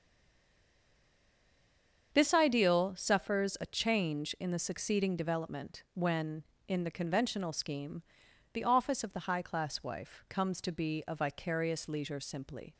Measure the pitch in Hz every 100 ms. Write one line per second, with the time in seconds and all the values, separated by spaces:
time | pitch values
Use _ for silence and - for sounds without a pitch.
0 | _ _ _ _ _ _ _ _ _ _
1 | _ _ _ _ _ _ _ _ _ _
2 | _ 277 302 339 302 240 185 175 190 185
3 | - 196 - 202 196 - - - 226 220
4 | 170 147 147 - 180 175 - 175 - 202
5 | 190 170 160 165 160 143 123 - _ 190
6 | 175 165 156 156 - _ - 185 170 -
7 | 170 185 240 208 175 147 - 143 143 170
8 | - _ - - _ 233 220 254 - 269
9 | 202 185 - 180 - 165 151 - 127 -
10 | - - _ - 190 175 - 160 160 156
11 | - 160 143 - - 165 165 160 - 151
12 | 139 143 - 143 135 131 -